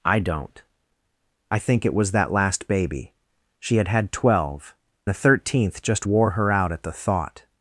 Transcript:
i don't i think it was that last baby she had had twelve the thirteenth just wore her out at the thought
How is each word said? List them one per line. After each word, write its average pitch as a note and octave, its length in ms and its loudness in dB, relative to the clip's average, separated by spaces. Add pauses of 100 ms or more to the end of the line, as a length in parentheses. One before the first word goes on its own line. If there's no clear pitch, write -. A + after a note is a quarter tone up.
i F#2+ 160 2
don't D#2+ 420 -6 (880)
i A2 80 0
think A#2+ 260 0
it - 80 2
was G2+ 180 0
that G2 200 0
last G2 360 0
baby F2 460 -2 (460)
she - 160 -2
had G#2+ 120 2
had G#2+ 240 0
twelve D#2 640 0 (340)
the G2+ 60 -2
thirteenth B2+ 680 2
just - 260 -2
wore G#2 260 2
her G#2 200 0
out F#2+ 220 0
at D#2+ 100 -8
the D#2+ 100 -8
thought - 520 -4 (160)